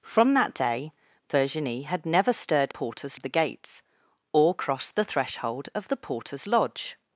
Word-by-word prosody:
From 230 +5 +4
that 265 - +3
day, 130 +6 -1 0.4
Virginie 135 -2 0
had 175 +3 -4
never 190 +9 +4
stirred 145 -10 +2
porter's 140 +6 -6
of - - -10
the - - -5
gates, 160 -2 -2 0.5
or 155 +3 +6
crossed 135 -6 -3
the 210 - +3
threshold 130 - -3
of 210 -2 -5
the 275 - -1
porter's 140 - -6
lodge. 240 - 0
150 Hz, 160 wpm, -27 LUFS, 135-200 Hz, 0.5 s, or